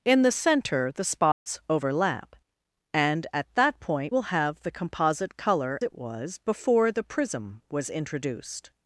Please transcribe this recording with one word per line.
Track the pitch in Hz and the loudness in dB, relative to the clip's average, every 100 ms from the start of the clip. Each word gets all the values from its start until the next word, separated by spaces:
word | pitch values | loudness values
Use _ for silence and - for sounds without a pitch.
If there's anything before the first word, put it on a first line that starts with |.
In | 233 262 | 4 6
the | 254 | 6
center | 220 330 302 - 139 127 | 4 2 2 2 0 0
the | - | -2
spots | 190 - 160 - - - - | -6 2 2 2 -6 -12 -2
overlap, | 156 135 143 190 120 - - _ _ _ _ _ | 0 0 0 0 -2 -8 -20 _ _ _ _ _
and | - 151 156 - | 2 2 0 -2
at | 147 - | -4 -2
that | - 277 - | 2 2 2
point | - 147 143 | -4 -2 0
will | 254 214 | -2 0
have | 175 151 151 | 0 0 -2
the | 175 | -10
composite | - 175 - 160 156 190 - | -6 -8 0 0 2 -6 -4
color | - 180 127 139 | 0 2 0 -4
it | 240 | -6
was | - 120 113 147 - - | -6 -10 -8 -10 -6 -6
before | 214 - 233 226 | -2 2 4 4
the | 208 | 0
prism | - - 285 127 104 107 _ | -4 -4 -2 -4 -8 -14 _
was | 147 - | -6 -4
introduced. | 156 147 147 139 120 - - - _ | -6 -6 -4 -4 -6 -10 -16 -16 _